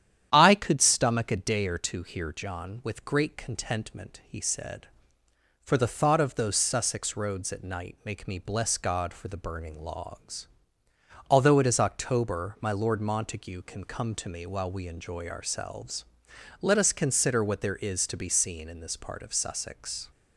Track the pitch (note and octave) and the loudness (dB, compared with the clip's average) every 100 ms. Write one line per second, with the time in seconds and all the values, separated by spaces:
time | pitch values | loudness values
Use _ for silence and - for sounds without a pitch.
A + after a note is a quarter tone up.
0 | _ _ _ D3 F3 G3+ - D3 - - | _ _ _ 10 10 8 4 4 4 6
1 | B2 A#2 - G#2 - G#2+ G2 F2 - F#2+ | 4 2 0 -2 2 2 2 -2 -4 -6
2 | - - D#2+ - G2+ F2 F2+ A2+ A2+ - | -8 -6 -6 -6 -8 -8 -8 -8 -8 -8
3 | - C#3+ D3+ - - A2 - A2+ - - | -2 0 0 -4 -8 -8 -4 -4 -4 -12
4 | F#2+ - - G#2 - - - - - - | -14 -18 -12 -6 -4 -4 -6 -12 -14 -20
5 | _ _ _ _ _ _ - C#3 A#2+ - | _ _ _ _ _ _ 0 2 2 2
6 | D3+ D#3+ D3 - A2 - - B2 - A2 | 4 4 2 0 0 2 2 0 0 -2
7 | - - G#2 F#2+ F#2+ - F#2 F2+ F#2 - | -6 -4 -4 -2 -6 -8 -6 -8 -8 -12
8 | G#2+ G#2 - F#2 - G#2+ A2+ - G2+ F2+ | -10 -8 -6 -6 -4 -2 0 0 0 0
9 | E2+ - F#2+ F2+ E2 E2 D#2+ D#2 D#2+ E2 | -2 -6 -10 -8 -8 -8 -10 -10 -8 -8
10 | - - - - - _ _ _ _ _ | -10 -14 -12 -14 -14 _ _ _ _ _
11 | _ - - C#3 C#3 C#3+ B2+ A#2 G#2 - | _ -20 4 6 10 8 6 4 2 0
12 | - B2 A#2 F2 F2+ - A2+ G2+ A2+ G#2+ | 0 0 2 -2 -4 -4 -2 0 0 0
13 | G#2+ A2 A2 A2 - F#2 - G2+ F2+ - | 0 -2 -4 -10 -10 -12 -10 -12 -8 -4
14 | A#2 G#2+ - E2+ F2 G2 F#2 G2 F2+ E2+ | -4 -4 -8 -8 -6 -4 -4 -4 -6 -8
15 | - F2 E2+ E2 - - - G#2+ A#2+ - | -8 -8 -6 -8 -6 -6 -6 -10 -8 -10
16 | - _ _ - - - - G#3 F#3+ - | -10 _ _ -20 -20 -2 2 4 4 2
17 | C#3+ - C#3+ B2 G#2 G2+ G#2 F#2 G#2 F#2 | 0 2 2 2 0 0 -2 -4 -4 -2
18 | - - F#2 - - E2 D#2+ E2+ E2+ - | -4 -4 0 0 0 -4 -12 -12 -10 -10
19 | - - - - - - - - - - | -8 -10 -4 -4 -4 -6 -10 -12 -10 -10
20 | - _ _ | -12 _ _